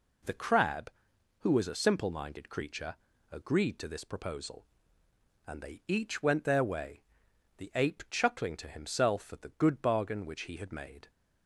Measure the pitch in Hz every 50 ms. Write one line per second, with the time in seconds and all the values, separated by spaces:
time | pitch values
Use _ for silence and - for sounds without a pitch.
0 | _ _ _ _ _ - 190 _ - - 233 220 139 82 71 78 - - _ _
1 | _ _ _ _ _ _ _ _ - 202 147 120 95 90 78 - - 214 208 -
2 | 110 95 82 78 71 73 73 73 71 - - - 78 73 - - 78 78 - _
3 | _ _ _ _ _ _ 80 80 - - 143 190 208 123 - - - 80 78 -
4 | - _ - - - 92 80 71 - - - - _ _ _ _ _ _ _ _
5 | _ _ _ _ _ _ _ _ _ - 76 76 73 71 71 - _ - 113 -
6 | 226 - - - - 147 147 156 - 147 139 139 131 104 90 78 71 71 - -
7 | _ _ _ _ _ _ _ _ _ _ _ _ 98 - - 127 135 147 - -
8 | - _ - - - 240 - - - 90 78 - - 78 - 76 76 - - -
9 | 131 113 104 98 - - - - - - _ _ 156 156 139 - - 123 113 110
10 | 104 98 110 104 95 78 78 - - - 87 85 104 87 85 76 69 67 67 71
11 | - - _ _ _ _ _ _ _